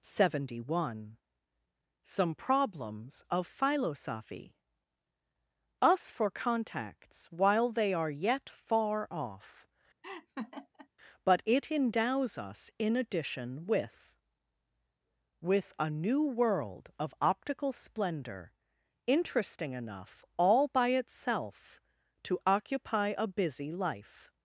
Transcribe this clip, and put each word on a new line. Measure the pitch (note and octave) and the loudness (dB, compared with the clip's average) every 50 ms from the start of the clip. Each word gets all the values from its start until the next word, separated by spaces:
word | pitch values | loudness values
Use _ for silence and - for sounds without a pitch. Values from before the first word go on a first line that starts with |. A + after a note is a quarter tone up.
| - | -20
Seventy | - - - G3 E3 - C#3+ C#3+ B2+ B2 A#2 A#2+ C3 D#3+ F3 E3 | -10 2 4 4 4 4 0 -2 -4 -6 -8 -4 -2 -2 0 0
one | B2+ A2+ A2 G#2+ G#2+ A2+ _ _ _ _ _ _ _ _ _ _ _ _ _ _ _ _ _ | -2 -4 -8 -12 -14 -16 _ _ _ _ _ _ _ _ _ _ _ _ _ _ _ _ _
SOME | _ - - - F#3 E3 D#3 | _ -8 0 0 0 0 0
PROBLEMS | - - - C4 C#4 C#4 A#3 F3+ D3+ B2 G#2+ G#2+ G#2+ A2 C3+ - - - _ | -4 0 2 2 2 2 0 -2 -8 -8 -8 -8 -10 -12 -14 -16 -20 -6 _
OF | F3 F#3 F3+ | -2 -2 -2
PHILOSOPHY | - - - C4+ C#4 D4 D4 B3 E3+ C#3+ - - - A#2+ A2 G#2+ - G2 G2 F#2+ - _ _ _ _ _ _ _ _ _ _ _ _ _ _ _ _ _ _ _ _ _ _ _ _ _ _ | -4 -4 -2 0 0 2 0 0 -2 -4 -4 -6 -6 -6 -6 -8 -12 -14 -14 -14 -18 _ _ _ _ _ _ _ _ _ _ _ _ _ _ _ _ _ _ _ _ _ _ _ _ _ _
us | A#3+ C#4+ F#4+ F4+ - - | 6 6 6 4 0 -14
for | - - A3 G3 | -2 -2 -2 -2
contacts | _ - - B3 A#3 A3+ A3 - - D3 A2 G2+ - _ - _ - - - - | _ -2 -2 -2 -2 -2 -4 -6 -6 -8 -8 -8 -12 _ -20 _ -20 -20 -18 -16
while | E3+ E3 G3 G3 G#3 A3+ A#3+ B3 | -2 2 4 4 6 4 2 2
they | A3 A#3+ G#3+ G3+ F#3 | 0 0 0 2 2
are | E3 D#3+ D#3 | 0 0 -2
yet | C#3+ C#3+ E3 A3 B3+ C#4 _ - | -2 -2 0 0 0 0 _ -14
far | - - _ - A3+ A3+ A3 G#3 G#3+ G#3+ G#3 - | -20 -20 _ 0 0 0 2 0 -2 -4 -4 -4
off, | - E3 C3+ A2 G2 F#2+ - - - - - _ _ _ _ _ _ _ - F#4+ F#4+ E4+ _ _ _ C#4 G#3+ - - D4 - _ _ _ - _ _ _ - - - _ _ | -4 -6 -4 -6 -8 -12 -18 -20 -20 -20 -20 _ _ _ _ _ _ _ -14 -14 -14 -14 _ _ _ -12 -10 -10 -12 -16 -16 _ _ _ -20 _ _ _ -20 -20 -20 _ _
but | F#3+ F3+ F3 _ | 4 4 4 _
it | G#3+ A#3 C#4 - - | 2 2 2 2 0
endows | D#4 D4+ C4+ A#3+ G3 A#3 A3 A#3+ C4 C4+ C4+ A#3 - - | 0 2 2 2 2 2 0 2 0 0 -2 -2 -4 -8
us | G#2 G2 G#2+ - - - _ _ | -8 -8 -12 -14 -18 -20 _ _
in | G#3 G#3+ A3+ | -2 0 0
addition | B3 B3 _ - E3+ C#3+ - - C#3 B2 B2 B2+ D3 E3+ F#3+ | 0 -2 _ -2 -2 -2 -2 -6 -6 -6 -8 -8 -8 -2 0
with | A3 E3 G2+ G2+ - _ - _ _ _ _ _ _ _ _ _ _ _ _ _ _ _ _ _ _ _ _ _ _ _ _ _ _ _ | 0 0 0 -2 -12 _ -20 _ _ _ _ _ _ _ _ _ _ _ _ _ _ _ _ _ _ _ _ _ _ _ _ _ _ _
with | D#3+ F3 G3 G3+ F#3 - - - | 0 2 2 2 2 -2 -4 -4
a | D3+ D#3 | -2 -2
new | D3+ D#3 D#3+ G#3 C4 D4 D4+ | -2 -2 0 0 2 2 2
world | C#4+ B3 A3 A#3+ A3+ G3+ D#3+ A#2+ G2+ F#2 - - - _ - | 0 2 2 2 2 2 0 -2 -4 -8 -12 -14 -20 _ -6
of | D3+ D#3+ - _ | -6 -6 0 _
optical | C3+ D#3+ F#3 _ _ - C4+ - D4 C#4 | 2 2 2 _ _ -6 -4 -2 -2 -4
splendor, | B3 - - - _ G#3+ G#3 F3+ E3 D3+ B2+ A#2+ G2+ F#2+ E2+ - _ _ _ _ _ _ _ _ _ _ _ | -4 -4 -14 -10 _ -2 -2 0 -2 -4 -6 -8 -10 -10 -12 -14 _ _ _ _ _ _ _ _ _ _ _
interesting | - C4+ E4 F4 - - A#3+ G3 - - - E3 C#3 B2+ | 2 2 2 2 2 -2 -2 -2 -2 -6 -6 -6 -6 -4
enough | B2+ A#2+ A2+ G2+ F#2+ F#2 - - - - _ _ - | -6 -6 -8 -8 -10 -12 -14 -20 -20 -20 _ _ 4
all | F3 F#3 G#3+ B3+ D4 | 6 6 6 6 4
by | C4+ - C4 B3 B3 | 4 2 2 2 4
itself | B3+ C4 B3 - - - - B3+ A3+ F3 A3+ G3+ - - - - - _ _ _ _ _ _ _ _ _ - | 2 0 -2 -4 -12 -6 -2 -2 -2 -2 -2 -6 -10 -16 -20 -20 -20 _ _ _ _ _ _ _ _ _ -4
to | - - - _ F#3+ | -4 -4 0 _ 2
occupy | G3 G#3 _ - C4+ C4+ _ - - G#3 G3+ G#3 G#3+ | 2 2 _ -2 -6 -6 _ -2 0 0 2 0 0
a | - A3 G3+ | -2 -4 -2
busy | F3+ A3 F#3+ D#3+ - - C#3+ D3 | 0 0 0 0 0 -4 -6 -6
life. | E3 F#3 F#3+ E3 A#2+ G2+ G#2+ - - - - - _ _ | -4 -2 -2 -2 -2 -4 -12 -20 -20 -20 -20 -20 _ _